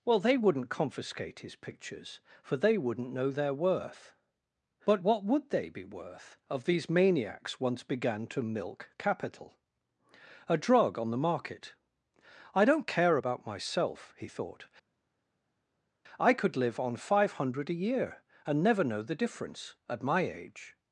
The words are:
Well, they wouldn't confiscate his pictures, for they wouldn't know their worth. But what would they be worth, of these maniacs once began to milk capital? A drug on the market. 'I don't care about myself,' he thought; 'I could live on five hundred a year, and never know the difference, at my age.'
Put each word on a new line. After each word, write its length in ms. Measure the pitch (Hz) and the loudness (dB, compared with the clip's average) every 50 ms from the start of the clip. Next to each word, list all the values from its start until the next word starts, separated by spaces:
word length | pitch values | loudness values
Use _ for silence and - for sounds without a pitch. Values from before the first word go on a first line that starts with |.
| _ | _
Well, 160 | 240 233 202 | 4 2 4
they 160 | 170 233 277 | 4 4 4
wouldn't 340 | 269 214 196 151 135 123 - | 6 4 4 4 4 -2 -4
confiscate 680 | - - 160 139 - - 117 - - - 92 80 - - | -2 -2 -2 -2 -2 -6 -10 -8 -8 -8 -8 -8 -10 -14
his 160 | - - - | -16 -16 -16
pictures, 640 | _ - - - _ - - - - - - - - _ _ - - | _ -14 -14 -14 _ -14 -12 -12 -12 -14 -16 -18 -18 _ _ -20 -20
for 160 | _ - 147 | _ -4 -2
they 200 | 131 196 214 226 | 2 4 4 4
wouldn't 360 | 202 139 120 117 120 123 123 135 | 2 0 -2 -2 -2 -6 -6 -4
know 160 | 127 131 139 | -2 -2 -2
their 240 | 135 143 147 143 139 | 0 0 -2 -2 -2
worth. 600 | 139 170 190 180 - - - - - - - _ _ _ _ _ _ _ _ _ _ _ _ _ _ _ | 0 2 2 2 0 -2 -8 -12 -18 -20 -20 _ _ _ _ _ _ _ _ _ _ _ _ _ _ _
But 200 | - 214 202 | 2 2 4
what 240 | 170 196 226 208 196 | 4 2 2 2 2
would 240 | 196 269 302 - _ | 0 0 0 0 _
they 180 | - 143 90 | -4 -4 -4
be 160 | 82 78 104 90 | -4 -10 -14 -14
worth, 540 | 95 101 90 85 90 90 - - - - _ _ _ | -12 -14 -12 -12 -12 -14 -16 -18 -20 -20 _ _ _
of 140 | 139 135 - | -8 -4 0
these 260 | - 175 170 - - | 0 0 0 0 2
maniacs 720 | 160 175 185 196 180 147 110 92 - - _ - - _ | 4 6 6 6 6 4 0 -2 -6 -10 _ -12 -6 _
once 240 | 131 123 123 123 - | -2 -2 -2 -2 -4
began 420 | - - 120 131 123 107 107 113 | -6 -4 -2 0 -2 -2 -2 -6
to 140 | - - 143 | -4 -4 -4
milk 500 | 120 110 110 110 90 98 - - - - _ | -2 -2 -4 -4 -6 -6 -10 -14 -18 -20 _
capital? 600 | - - 202 196 - - - - - - - _ _ _ _ _ _ _ _ _ _ _ _ - - - - - - - | -2 -2 -2 0 0 -4 -8 -8 -12 -20 -20 _ _ _ _ _ _ _ _ _ _ _ _ -20 -20 -20 -20 -20 -20 0
A 100 | - 170 | 0 0
drug 400 | 160 - - 254 240 180 110 90 | 0 4 6 6 6 6 4 2
on 140 | - 113 113 | -2 -2 -2
the 60 | 117 | 0
market. 560 | 127 151 175 165 139 - - 92 - - - - _ _ _ _ _ _ _ _ _ _ - - - - - - | 0 0 0 0 -2 -4 -10 -12 -12 -14 -20 -20 _ _ _ _ _ _ _ _ _ _ -20 -20 -20 -20 -2 2
'I 80 | 190 208 | 4 6
don't 240 | 247 302 320 - | 6 6 2 0
care 300 | - - 170 170 175 165 | -2 2 4 4 6 4
about 320 | 131 117 123 123 - _ | 4 2 -2 -4 -4 _
myself,' 680 | 113 104 92 - - - 180 160 101 76 - - - _ | -8 -8 -6 -8 -4 -2 0 -2 -2 -4 -8 -16 -20 _
he 120 | - 110 | -14 -14
thought; 400 | 104 - - 104 85 - - - _ _ - _ _ _ _ _ _ _ _ _ _ _ _ _ _ _ _ _ _ _ _ _ _ _ _ _ - - - | -12 -8 -8 -8 -8 -10 -18 -20 _ _ -20 _ _ _ _ _ _ _ _ _ _ _ _ _ _ _ _ _ _ _ _ _ _ _ _ _ -20 -4 2
'I 160 | 175 233 254 | 4 4 4
could 220 | - - 185 - | 4 0 -2 0
live 240 | 131 127 120 107 - | 0 0 0 0 -2
on 160 | 127 123 120 | -4 -4 -4
five 380 | 113 - - 202 202 208 - - | -6 -2 2 4 4 4 2 0
hundred 360 | - 143 131 123 139 143 175 | -2 -4 -2 -2 -4 -4 -6
a 40 | 175 | -4
year, 500 | 170 185 220 269 247 151 87 - - _ _ _ _ _ | -4 -2 -2 -2 -2 -4 -6 -8 -16 _ _ _ _ _
and 160 | - 143 147 | -2 0 2
never 220 | 170 226 233 196 | 4 4 2 2
know 200 | 170 123 107 104 | 0 0 -2 -4
the 200 | 110 117 160 151 | -4 -6 -4 -4
difference, 540 | 233 - - - 104 76 - - - - - _ _ - | -4 -6 -4 -10 -10 -10 -10 -14 -16 -16 -18 _ _ -8
at 140 | 120 113 | -8 -6
my 200 | 120 135 156 185 | -2 -2 0 0
age.' 520 | 165 107 82 85 87 87 _ - - - - _ _ _ | 0 -2 -6 -10 -14 -16 _ -18 -18 -18 -20 _ _ _